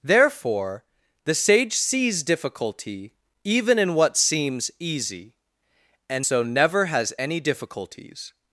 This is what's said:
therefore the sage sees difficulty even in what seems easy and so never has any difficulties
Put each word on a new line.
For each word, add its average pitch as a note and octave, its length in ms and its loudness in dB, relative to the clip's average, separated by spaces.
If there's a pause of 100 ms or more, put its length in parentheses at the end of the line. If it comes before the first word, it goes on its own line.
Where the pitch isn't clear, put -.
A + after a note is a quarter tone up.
therefore B2 800 2 (420)
the D#3 100 0
sage A3 400 4
sees A#3+ 480 0
difficulty A2 880 -4 (300)
even A3+ 360 2
in F3+ 160 2
what D#3 220 4
seems C#3 520 -2 (100)
easy A2+ 540 -8 (760)
and C3 180 -2
so B2+ 200 2
never D#3+ 440 2
has B2+ 320 -2
any D#3 220 -4
difficulties - 960 -8 (180)